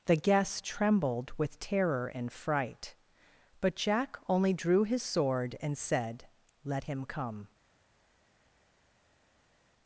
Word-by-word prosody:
The 175 Hz, -, +7 dB
guests 195 Hz, +4 st, +3 dB
trembled 140 Hz, -, +1 dB
with 150 Hz, -1 st, -3 dB
terror 170 Hz, -12 st, 0 dB
and 120 Hz, -1 st, -7 dB
fright; 140 Hz, -6 st, -3 dB, 0.7 s
but 190 Hz, -2 st, +2 dB
Jack 220 Hz, +6 st, 0 dB
only 190 Hz, +1 st, +4 dB
drew 180 Hz, +3 st, +4 dB
his 245 Hz, +3 st, 0 dB
sword 130 Hz, -, 0 dB
and 145 Hz, -2 st, -3 dB
said, 115 Hz, -1 st, -2 dB, 0.4 s
"Let 140 Hz, -1 st, -3 dB
him 135 Hz, -3 st, -6 dB
come!" 105 Hz, -6 st, -7 dB
150 Hz, 110 wpm, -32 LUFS, 125-195 Hz, 0.7 s, The